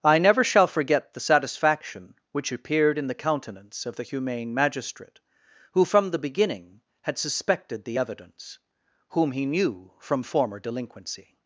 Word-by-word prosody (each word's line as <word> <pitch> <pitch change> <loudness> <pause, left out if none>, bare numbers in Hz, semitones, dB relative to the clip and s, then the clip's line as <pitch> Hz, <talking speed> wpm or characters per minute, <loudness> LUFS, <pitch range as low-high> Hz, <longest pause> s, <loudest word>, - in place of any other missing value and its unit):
I 155 0 +8
never 205 +9 +6
shall 205 -5 +7
forget 150 -3 0
the - - -12
satisfaction 150 - +1 0.2
which 145 -1 -3
appeared 150 +4 +2
in 145 -2 -3
the 125 - -3
countenance 115 -10 -5
of 120 - -8
the - - -5
humane 120 -3 -5
magistrate, 140 -1 -2 0.5
who 185 0 +6
from 195 0 +3
the 165 - 0
beginning 130 - -2 0.2
had - - -4
suspected - - -1
the - - -3
evidence, - - -7 0.5
whom 160 -4 +1
he 135 +1 -3
knew 115 - -1
from 140 -3 -2
former 115 -4 -1
delinquency. 120 +1 -9
140 Hz, 150 wpm, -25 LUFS, 120-155 Hz, 0.5 s, I